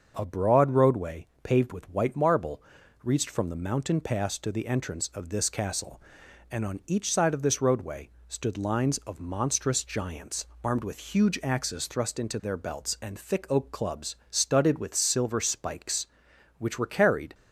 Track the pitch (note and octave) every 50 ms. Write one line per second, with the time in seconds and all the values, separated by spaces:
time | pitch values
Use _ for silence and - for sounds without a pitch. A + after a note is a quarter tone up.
0 | _ _ - - G#2 F2 - F#2 F#2+ G#2 A#2+ C3+ C#3+ C#3 C3 C3+ C3 C3 B2+ G#2+
1 | F2 E2 E2 D#2+ - _ _ _ _ - B2+ C3 B2+ A#2+ - F#2 - - F2 G2
2 | A#2 - - D3 D3 E3 E3+ A#2+ E2+ D2+ D2 - _ - - - - - _ _
3 | - A#2+ C3+ C#3+ - - - - G2 E2+ E2+ E2+ F2 F#2 A2+ C#3 - - E3 D#3+
4 | - - A#2+ G2+ G2+ G2 - - - A2 G2 A2 - A2+ B2 B2+ - - E2+ E2
5 | - - - G2+ F2+ E2+ G2+ G#2 - - - - G#2 F#2+ - - - - - -
6 | - - - - - - - - - _ - A#2 A2 G2 F#2+ G2 _ - F3 G#3
7 | - - - F#3+ E3+ E3 D3+ C#3 C#3+ C#3+ - - C3+ C3 B2+ A#2+ - - D2 C#2
8 | C#2+ - - - - - - - - A2+ F#2 G2+ G2 G#2 A2 A#2 B2+ C#3 C3+ -
9 | - - F2 E2+ F2 F2 F#2 G2 A#2 C#3 - - - C3+ B2+ - - - - A2
10 | F2+ F2+ E2 D2 - - - - - - - - - A#2+ B2 A#2+ A2 G2 - -
11 | - - - G3 G#3 G#3 F3+ - - C3+ C3 B2+ - - F2+ F2 - - - B2+
12 | A#2 - - - A#2+ A2 - G#2+ - G#2 G2 E2+ - F2 D2+ D2 - - - -
13 | - G#2 G2 - - - G3 F#3+ - - C#3 C3+ - - - - A#2 F2+ D2+ D2+
14 | - - - _ _ _ - - - _ C3+ C3+ C#3+ D#3+ D3+ E3 F#3 F#3+ - -
15 | - - - B2+ B2 A2+ A2+ A2+ - - - _ - E2+ D#2+ D#2 - - - -
16 | - _ _ _ _ _ _ _ _ _ _ _ A2+ A2+ - - A#2 - - -
17 | G3+ G3 G#2+ D2 D2 D2 - _ _ _